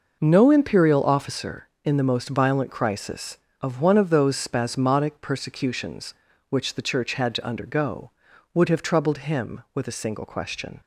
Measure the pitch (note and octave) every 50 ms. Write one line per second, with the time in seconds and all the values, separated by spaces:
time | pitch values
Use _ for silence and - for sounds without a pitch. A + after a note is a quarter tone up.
0 | _ _ _ _ D#3 D#3 E3 F#3+ A#3 C#4 D4+ D4 C#4 - - F#3+ E3 D#3 D3 C#3+
1 | C#3 C#3 C#3 C#3 - - - - - - - - - _ _ _ _ D#3 C#3+ C#3+
2 | C3+ C3 B2+ B2 - - C3+ C#3 C3 C3 C3+ C#3 B2+ - - - C3 A2 G2+ G#2
3 | - - - - - - - _ _ _ _ _ - C3+ B2 B2 D3+ F3+ G3+ G#3+
4 | G3+ E3+ E3 D3+ C#3 C#3 C3+ - - - - B2 A#2+ A#2 - C3+ C3 C3 C3+ C#3+
5 | D3 D3+ - _ - - C#3 - - C3 - - C#3+ B2+ A#2+ - - F2 B1+ G1+
6 | - - - _ _ _ _ _ _ _ - C3 - - - - - - - C3
7 | A#2 - - - B2+ A#2+ A2+ - - B2 A#2 G#2 - A#2+ - D3+ D3+ B2+ F#2 -
8 | - - _ _ _ _ _ _ _ _ _ E3+ F3 E3+ E3 D#3 - - F3 D#3+
9 | D3 D#3 D3 C3 C3+ D3 D#3+ C3+ G#2+ - - A2 - _ _ C#3 B2+ A#2+ - -
10 | - A2+ G#2+ - - - - - - - - - - G2 - - _